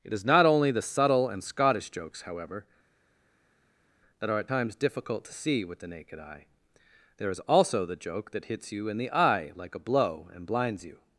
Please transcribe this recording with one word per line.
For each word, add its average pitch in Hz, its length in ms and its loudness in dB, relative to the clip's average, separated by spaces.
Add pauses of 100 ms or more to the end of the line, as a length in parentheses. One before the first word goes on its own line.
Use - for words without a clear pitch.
It 107 100 -6
is 98 120 -4
not 165 200 8
only 151 260 6
the 113 100 0
subtle 131 480 4
and 98 140 -6
Scottish 131 480 2
jokes, 80 320 -10
however, 87 420 -8 (1500)
that 107 100 -4
are 107 100 0
at 101 100 -6
times 123 300 -2
difficult 123 500 -2
to - 80 -16
see 131 300 -2
with 87 160 -10
the 87 80 -14
naked 82 300 -14
eye. 76 280 -16 (720)
There 104 120 -2
is 90 100 -4
also 135 440 4
the 87 120 -6
joke 90 340 -8
that - 160 -8
hits - 260 -8
you 104 160 -6
in 107 100 -4
the 123 120 -6
eye 113 440 2
like 87 200 -14
a 90 60 -10
blow 90 520 0
and 87 140 -14
blinds 110 380 -2
you. 80 160 -16 (180)